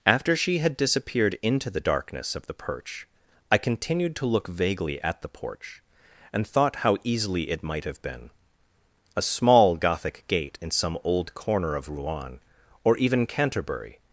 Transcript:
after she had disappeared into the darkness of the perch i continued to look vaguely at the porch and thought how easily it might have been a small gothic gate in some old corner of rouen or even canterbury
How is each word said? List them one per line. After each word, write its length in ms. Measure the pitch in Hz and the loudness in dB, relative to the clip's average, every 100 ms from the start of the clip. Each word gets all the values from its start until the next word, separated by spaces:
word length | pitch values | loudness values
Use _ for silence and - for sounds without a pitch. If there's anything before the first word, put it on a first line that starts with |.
after 300 | - 123 - | 4 2 2
she 220 | 165 - 175 | 0 0 0
had 200 | 160 135 | 0 0
disappeared 600 | 135 127 - 123 104 - | 0 0 -2 0 0 2
into 280 | 110 135 123 | 0 0 -2
the 100 | 90 | -2
darkness 560 | - 71 - 67 - | 0 0 -2 -10 -8
of 120 | - - | -8 -10
the 60 | |
perch 540 | - - 65 - - - _ _ _ _ | -8 -8 -8 -10 -16 -16 _ _ _ _
i 60 | 107 | 2
continued 580 | - 117 - 170 175 160 | 2 -4 -2 -2 -2 -2
to 80 | |
look 220 | 127 110 - | 0 0 0
vaguely 540 | 87 92 92 80 71 | -2 -2 0 -4 -2
at 180 | 82 - | -4 -4
the 60 | - | -10
porch 540 | - 57 50 - - _ _ _ - - | -10 -10 -10 -16 -18 _ _ _ -20 -6
and 160 | 104 107 | -4 0
thought 300 | 139 143 - | 2 2 2
how 200 | 113 101 | 2 2
easily 460 | 120 117 104 90 71 | 0 -2 0 -2 -2
it 140 | 80 | -4
might 220 | 80 76 | -4 -4
have 160 | 78 78 | -6 -8
been 300 | 71 62 60 _ _ _ _ _ _ _ _ - | -10 -10 -16 _ _ _ _ _ _ _ _ -4
a 40 | |
small 540 | - - 120 123 98 | -4 2 8 8 8
gothic 480 | 82 87 82 80 - - | 4 0 0 -4 -8 -2
gate 280 | 90 71 - | -2 -2 -10
in 100 | 82 | -4
some 260 | - 87 82 | -2 -2 -2
old 300 | - 90 85 | 0 0 -2
corner 420 | - - 104 82 | -8 -2 0 0
of 140 | 73 69 | -4 -6
rouen 500 | 73 71 78 65 64 _ _ _ _ | -8 -6 -6 -8 -14 _ _ _ _
or 100 | 113 117 | 2 4
even 300 | 127 127 117 | 2 2 0
canterbury 720 | - 143 110 78 64 55 - _ | 0 0 -2 -4 -8 -8 -18 _